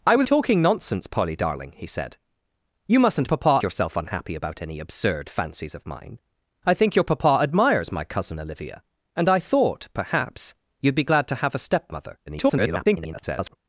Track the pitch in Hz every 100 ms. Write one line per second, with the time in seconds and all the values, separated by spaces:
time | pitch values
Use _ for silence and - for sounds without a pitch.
0 | - 240 262 294 - 190 165 - - 98
1 | - - 87 80 85 71 67 - - -
2 | 67 - _ _ _ _ _ _ - 247
3 | 247 - 127 160 160 135 95 - 82 -
4 | 80 98 - 78 80 78 80 78 80 -
5 | 107 76 73 - 80 - 78 76 - 73
6 | - 117 _ _ _ _ - 180 220 190
7 | 170 156 156 135 139 175 254 165 82 82
8 | 78 101 - 78 78 76 73 - _ _
9 | _ - 170 185 - 277 170 - - -
10 | 92 156 127 - - - _ _ 139 135
11 | 143 156 - 131 143 135 - 180 _ 80
12 | - - - 76 269 175 104 85 208 135
13 | 80 80 - 67 - _